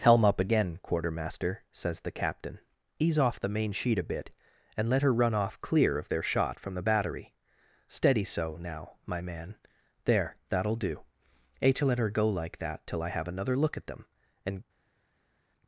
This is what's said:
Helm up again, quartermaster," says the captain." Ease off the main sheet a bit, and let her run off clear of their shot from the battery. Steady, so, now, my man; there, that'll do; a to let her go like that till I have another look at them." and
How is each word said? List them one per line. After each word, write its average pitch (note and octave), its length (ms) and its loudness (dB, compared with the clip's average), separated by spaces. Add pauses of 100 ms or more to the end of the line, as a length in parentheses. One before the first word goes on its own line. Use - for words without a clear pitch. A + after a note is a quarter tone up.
Helm A#2 240 8
up G2+ 140 4
again, F#2+ 420 0
quartermaster," E2 880 -4
says - 280 -4
the - 120 -8
captain." D#2+ 460 -6 (400)
Ease D#3 220 2
off B2+ 200 2
the - 80 -2
main G#2+ 240 0
sheet G#2 280 0
a F2 40 -2
bit, - 280 -6 (440)
and A2 140 0
let C3 140 4
her C#3 100 4
run A#2 220 2
off G2+ 260 0
clear F#2 380 2
of - 100 -8
their E2 140 0
shot D2 360 0
from F#2+ 140 -8
the F2+ 80 -6
battery. F#2 540 -2 (520)
Steady, B2+ 360 2
so, E2 340 -4
now, D#2+ 360 -8 (120)
my F2 160 -4
man; F2 360 -8 (480)
there, G#2 320 2 (120)
that'll G2 260 0
do; G2 260 -4 (600)
a C3+ 120 6
to D3 120 0
let B2 140 2
her A2+ 100 2
go G#2+ 180 2
like E2+ 300 -2
that D#2+ 300 -8
till E2 160 -2
I E2+ 60 -4
have E2 180 -4
another G2 280 -2
look C#3+ 220 0
at - 80 -10
them." - 220 -12 (360)
and G2 200 -6 (1040)